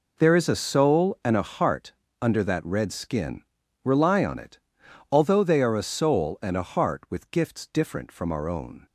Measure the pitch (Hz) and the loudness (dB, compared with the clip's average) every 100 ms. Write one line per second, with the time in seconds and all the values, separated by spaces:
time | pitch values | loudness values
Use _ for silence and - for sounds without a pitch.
0 | _ _ 160 170 151 110 - 139 143 156 | _ _ 4 4 2 -4 0 2 4 4
1 | 185 - 123 110 92 - 165 69 - _ | 2 -2 0 0 -2 -2 -2 -2 -8 _
2 | _ _ 120 107 95 87 82 101 104 - | _ _ -2 0 0 -4 -4 -4 -4 -6
3 | - 117 73 - _ _ _ _ 123 135 | -6 -6 -6 -10 _ _ _ _ -2 2
4 | 165 196 101 60 60 _ _ _ - - | 2 0 -2 -6 -14 _ _ _ -20 -20
5 | _ 143 156 202 180 151 123 110 - - | _ 2 4 2 4 2 2 0 -4 -2
6 | 160 117 76 95 101 92 90 - 120 69 | 0 2 0 -4 -4 -4 -2 -2 -2 -4
7 | - 90 _ 170 160 - - 156 156 73 | -8 -10 _ -4 -4 -8 -6 -4 -4 -8
8 | 62 - 85 78 80 85 62 71 _ | -12 -8 -6 -4 -4 -6 -8 -16 _